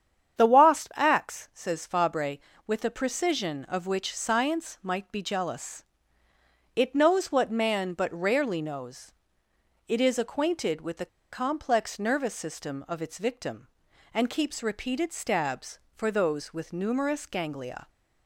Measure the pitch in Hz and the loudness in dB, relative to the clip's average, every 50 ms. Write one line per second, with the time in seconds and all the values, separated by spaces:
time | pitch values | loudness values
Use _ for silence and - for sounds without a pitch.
0 | _ _ _ _ _ _ _ - 233 226 247 269 302 320 294 - - - - - | _ _ _ _ _ _ _ 6 6 10 10 10 10 10 8 4 -4 -12 -2 2
1 | 277 311 285 175 - - - - - _ _ - - 196 170 160 - - - 180 | 4 4 4 4 0 -6 -16 -16 -16 _ _ -8 -4 -4 -4 -4 -4 -2 2 2
2 | 170 160 156 160 147 143 143 - _ _ _ - _ - 214 214 - 226 - - | 2 2 2 0 -2 -2 -4 -8 _ _ _ -18 _ -4 -4 -2 -2 -4 -2 -2
3 | 269 247 - - 349 349 311 254 202 165 147 139 131 - 180 185 175 190 190 190 | -4 -2 -2 0 0 0 0 0 -2 -4 -4 -6 -6 -4 -6 -4 -2 -2 -2 -2
4 | - - - - - - 220 233 254 294 320 330 - - - _ - 190 180 190 | -2 -6 -8 -6 -2 0 2 2 2 0 -2 -4 -6 -10 -18 _ -6 -4 -4 -4
5 | 196 _ - 208 180 - 202 190 180 160 120 127 - - - - _ _ _ _ | -4 _ -8 -6 -4 -2 -2 -2 -2 -4 -6 -8 -12 -14 -16 -16 _ _ _ _
6 | _ _ _ _ _ _ _ _ _ _ _ _ _ _ _ 226 254 247 - 285 | _ _ _ _ _ _ _ _ _ _ _ _ _ _ _ 0 0 2 4 4
7 | 302 330 370 381 339 - 302 262 240 180 220 226 220 220 214 196 190 185 175 - | 6 6 6 4 0 2 2 2 2 2 0 0 0 2 0 0 -2 -4 -2 -2
8 | 185 - - 170 175 196 233 285 294 240 185 160 151 151 143 139 127 123 127 - | -2 -2 -2 -2 0 2 2 2 0 0 -2 -4 -4 -4 -6 -8 -10 -12 -14 -18
9 | - - _ _ _ _ _ _ _ _ _ _ _ _ _ _ _ - 233 233 | -20 -20 _ _ _ _ _ _ _ _ _ _ _ _ _ _ _ -2 0 4
10 | 254 262 247 247 226 - - - 294 339 349 - - 185 156 151 - - - - | 4 4 4 2 -4 -2 -2 0 0 0 0 0 0 -2 -2 -2 -4 -8 -6 -6
11 | 180 _ _ _ _ _ - - 254 269 311 - - - 240 220 214 - - - | -10 _ _ _ _ _ -8 -4 -2 -2 -2 -4 0 2 2 2 2 -2 -8 -4
12 | 202 226 262 294 277 220 - - - 160 - - - 151 139 139 135 - 170 160 | -2 0 0 0 0 -4 -4 -6 -10 -10 -10 -8 -8 -8 -8 -8 -6 -8 -6 -6
13 | 165 156 - - 185 247 254 _ - 143 117 104 - _ _ _ _ _ _ _ | -6 -8 -8 -4 -4 -4 -4 _ -8 -8 -8 -8 -16 _ _ _ _ _ _ _
14 | - _ - 214 247 240 - - 302 285 - - 240 220 208 - - 254 254 262 | -20 _ 0 0 0 0 0 -2 -2 -2 -4 -4 -4 -4 -4 -4 -6 -4 -2 -2
15 | 339 330 - - - - 208 170 151 139 127 123 - - - _ _ _ _ - | -4 -4 -6 -8 -2 0 0 2 2 0 -4 -6 -10 -20 -20 _ _ _ _ -4
16 | 226 220 202 208 185 160 151 147 - - - 165 156 - 170 175 190 214 247 262 | -4 -2 2 2 2 2 0 -2 -8 -8 -10 -10 -10 -8 -6 -4 -2 -2 0 0
17 | 277 285 294 - - - - 185 165 151 143 135 127 123 120 - - _ _ _ | 0 -2 -2 -4 -6 -6 -6 -4 -4 -4 -6 -8 -10 -10 -10 -12 -16 _ _ _
18 | _ _ _ _ _ | _ _ _ _ _